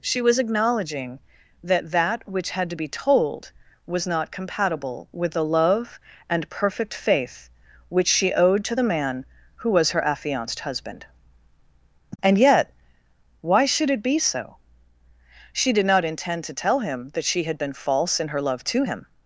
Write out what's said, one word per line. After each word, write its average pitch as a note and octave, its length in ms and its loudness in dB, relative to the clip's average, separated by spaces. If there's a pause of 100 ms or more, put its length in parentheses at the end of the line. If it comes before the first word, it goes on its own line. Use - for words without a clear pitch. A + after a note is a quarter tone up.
She B3 200 -2
was A#3+ 160 4
acknowledging G#3 800 -2 (440)
that E3+ 280 0
that F3 360 0
which F#3 220 -4
had F3+ 220 -4
to F3 40 -8
be D#3+ 120 -6
told F#3 640 0 (340)
was F3 220 -2
not E3 240 -2
compatible E3+ 800 -4
with E3+ 220 -4
the D#3+ 120 0
love E3+ 540 2 (280)
and E3+ 220 -2
perfect G#3 420 -2
faith - 600 -2 (360)
which F3+ 200 2
she - 260 0
owed F#3+ 320 4
to A#3 100 -4
the B3 120 0
man C#3 420 -2 (300)
who - 140 -4
was F3 200 4
her E3+ 140 0
affianced C#3 560 -4
husband. A2+ 440 -8 (1200)
And G3 160 6
yet, A#3 340 6 (680)
why G3 260 4
should C#4 240 0
it A3+ 140 -2
be C#4+ 160 0
so? - 380 -4 (920)
She - 200 0
did G#3 140 2
not F#3+ 180 4
intend E3 400 -4
to D3 100 -10
tell G#3 240 0
him C#3 360 -4
that D#3+ 100 -2
she - 180 -2
had D#3 160 -4
been C#3+ 140 -4
false D3 480 -2
in D#3+ 80 -2
her D3 120 -4
love C3 220 -4
to C4+ 220 -2
him. A#2+ 240 -6 (200)